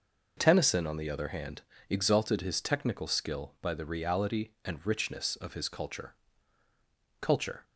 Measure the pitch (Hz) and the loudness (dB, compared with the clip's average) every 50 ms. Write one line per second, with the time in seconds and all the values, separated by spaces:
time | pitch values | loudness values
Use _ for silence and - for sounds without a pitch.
0 | _ _ _ _ _ _ _ - - 156 180 190 143 - - 90 82 78 78 78 | _ _ _ _ _ _ _ 4 6 8 8 8 6 4 2 2 0 0 -2 -2
1 | 78 76 73 71 76 73 - 80 71 69 - - - _ - - - _ 101 95 | -2 -4 -4 -4 -4 -4 -4 -6 -6 -8 -10 -12 -16 _ -20 -20 -4 _ -2 0
2 | 95 - 104 107 110 - 113 95 92 95 85 - - - 147 139 - 123 98 - | 4 4 4 4 4 2 0 0 0 -2 -4 -4 0 0 -2 0 0 -4 -2 -2
3 | 87 80 - - - 82 76 71 73 - _ _ - 87 82 76 80 73 82 82 | -4 -4 -4 -4 -2 -4 -4 -4 -6 -10 _ _ -4 -4 -4 -4 -4 -6 -4 -4
4 | 80 85 90 95 104 101 113 110 110 - _ _ _ 95 87 71 - 104 107 - | 0 0 2 2 2 0 0 -2 -4 -6 _ _ _ -8 -8 -4 0 -2 0 0
5 | - - - 80 - - - - - 87 - 80 76 - - - 80 73 - - | -2 -6 -4 -6 -4 -6 -6 -6 -10 -10 -6 -6 -6 -6 -4 -6 -6 -6 -6 -10
6 | - - - _ _ _ _ _ _ _ _ _ _ _ _ _ _ _ _ _ | -12 -12 -16 _ _ _ _ _ _ _ _ _ _ _ _ _ _ _ _ _
7 | _ _ _ _ - - 147 120 - - - - - _ _ | _ _ _ _ 2 2 2 2 2 -6 -8 -10 -16 _ _